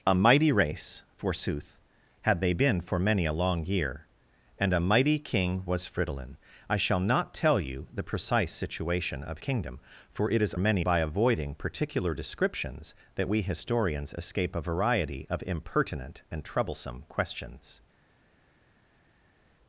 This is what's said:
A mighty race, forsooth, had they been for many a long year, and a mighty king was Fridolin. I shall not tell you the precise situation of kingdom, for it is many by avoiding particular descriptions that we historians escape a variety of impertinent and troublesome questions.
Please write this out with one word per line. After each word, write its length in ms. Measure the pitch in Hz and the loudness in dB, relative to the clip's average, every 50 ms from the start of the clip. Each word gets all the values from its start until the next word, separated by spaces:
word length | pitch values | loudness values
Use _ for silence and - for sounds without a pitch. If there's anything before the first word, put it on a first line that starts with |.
| _ | _
A 80 | 95 95 | 4 4
mighty 360 | 92 98 117 131 143 156 156 | 6 8 8 8 8 6 4
race, 520 | 123 104 87 73 78 - - - - - - _ _ | 6 4 4 2 0 -4 -6 -8 -8 -10 -12 _ _
forsooth, 640 | - - 98 85 - - - 80 73 - - - - _ _ _ _ _ _ _ _ | -4 -2 -2 0 0 -2 -2 -2 -4 -6 -10 -20 -20 _ _ _ _ _ _ _ _
had 200 | - 113 104 85 | 0 0 2 2
they 120 | 92 90 87 | 2 2 2
been 280 | 85 135 143 104 87 | 4 2 2 2 0
for 160 | - - 104 | 0 0 0
many 300 | 87 92 104 110 98 85 | 2 2 2 2 2 2
a 60 | 78 76 | 0 0
long 340 | 80 90 92 87 82 80 | 0 0 0 0 0 -2
year, 400 | 82 101 92 76 67 65 76 - _ _ _ _ _ _ _ _ _ _ | 0 0 0 0 -2 -4 -8 -14 _ _ _ _ _ _ _ _ _ _
and 160 | - 98 95 90 | -2 0 2 2
a 60 | 85 | 2
mighty 400 | 87 92 107 123 135 147 151 147 | 4 4 4 4 4 4 2 0
king 420 | 147 - - 104 92 90 90 92 92 | -2 -2 0 0 2 2 0 -2 -2
was 240 | 90 90 87 - | -2 -2 -2 -2
Fridolin. 500 | - - - 90 82 71 69 64 62 69 - _ - - - - | -4 -2 -2 -2 -2 -2 -6 -8 -10 -14 -18 _ -20 -20 -20 -4
I 100 | - 107 | -2 0
shall 220 | 101 - - 107 92 | 0 2 2 2 2
not 360 | 92 104 123 160 175 - - | 2 2 2 0 0 -4 -6
tell 240 | - - 156 139 104 | 0 2 2 2 2
you 260 | 80 65 65 67 - - - | 0 -2 -6 -8 -10 -8 -8
the 80 | 101 | -8
precise 500 | 95 - - 92 - - 123 117 92 82 | -6 -4 -6 -4 -2 0 0 0 0 0
situation 720 | - - 92 82 - - 82 80 87 90 - - - 67 69 | -2 -6 -6 -6 -4 -4 -2 0 0 0 0 -4 -6 -6 -6
of 160 | - 78 - | -8 -10 -8
kingdom, 400 | - - 135 117 82 65 62 64 - - - - - _ | -4 -2 -2 -2 -2 -4 -10 -12 -16 -20 -20 -20 -20 _
for 180 | _ - 104 - | _ -2 0 2
it 100 | 104 113 | 4 4
is 140 | 107 95 - | 2 2 2
many 300 | 87 95 107 107 92 | 2 2 4 4 4
by 220 | 82 92 87 85 | 4 4 4 2
avoiding 520 | 80 78 76 98 113 127 120 82 73 71 71 | 2 0 2 2 4 4 4 2 -2 -6 -6
particular 600 | - - 85 - - 156 - - 127 90 87 76 | -6 -6 -6 -2 -4 -4 -2 -2 -2 0 0 -2
descriptions 800 | 69 - - - - 180 202 - - - 67 65 71 82 - - - - _ _ | -2 -6 -8 -2 -2 -2 -2 -2 -4 -8 -6 -8 -10 -12 -14 -16 -18 -20 _ _
that 120 | - 92 | -4 -2
we 140 | 71 104 110 | 0 0 0
historians 720 | 92 95 85 - - - 117 120 107 87 76 73 73 73 - | 0 0 -2 -4 -2 -2 0 0 2 0 0 -2 -4 -6 -6
escape 380 | - - - - 104 90 85 - | -6 -6 -4 -2 -2 -2 0 -2
a 60 | 85 | -4
variety 680 | 78 87 82 87 101 117 123 101 78 69 71 67 - - | -2 -2 0 0 2 2 2 0 0 -2 -4 -8 -6 -4
of 140 | 92 82 82 | -6 -4 -2
impertinent 800 | 90 90 80 - - - 151 143 - - 71 64 71 - - _ _ | -4 -4 -4 -4 -2 -2 0 0 0 -4 -8 -8 -10 -12 -16 _ _
and 140 | - 78 73 | -8 -8 -8
troublesome 580 | - - 127 117 85 76 - - 67 60 64 73 _ | -4 -4 -2 -2 -2 -4 -6 -6 -8 -8 -10 -14 _
questions. 720 | - - 95 - - - - 58 62 - - - - - _ _ _ _ _ _ _ _ _ _ _ _ _ _ _ _ _ _ _ _ _ _ _ _ _ _ _ _ _ _ _ _ _ _ _ _ _ | -4 -4 -4 -4 -6 -10 -10 -12 -14 -14 -14 -14 -16 -16 _ _ _ _ _ _ _ _ _ _ _ _ _ _ _ _ _ _ _ _ _ _ _ _ _ _ _ _ _ _ _ _ _ _ _ _ _